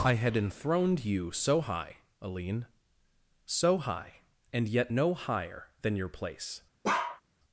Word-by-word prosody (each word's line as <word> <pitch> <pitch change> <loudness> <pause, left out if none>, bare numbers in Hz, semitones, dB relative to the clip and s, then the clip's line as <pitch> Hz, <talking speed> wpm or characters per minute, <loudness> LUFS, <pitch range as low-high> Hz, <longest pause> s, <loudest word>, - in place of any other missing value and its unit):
I 130 -1 +6
had 120 0 +2
enthroned 160 - +2
you 95 -4 -1
so 140 - +4
high, 85 - -5 0.3
Aline, 95 +4 -5 0.8
so 175 +2 +5
high, 155 -10 -5 0.3
and 120 -1 +2
yet 120 +2 +1
no 150 +9 +3
higher - - -4
than 105 -2 0
your 95 -1 -3
place. - - -7
120 Hz, 130 wpm, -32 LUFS, 100-150 Hz, 0.8 s, I